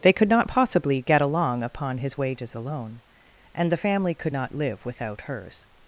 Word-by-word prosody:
They 185 0 +9
could 215 +2 +4
not 230 +1 +5
possibly 180 - +3
get 150 +3 +5
along 145 -4 +1
upon 130 +1 -5
his 140 +1 -2
wages 130 -4 -4
alone, 115 -2 -8 0.5
and 170 0 0
the 175 - +3
family 195 -2 +1
could 155 -3 -4
not 130 -2 -4
live 140 -3 -4
without 110 -5 -7
hers. - - -7
140 Hz, 185 wpm, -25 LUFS, 125-170 Hz, 0.5 s, They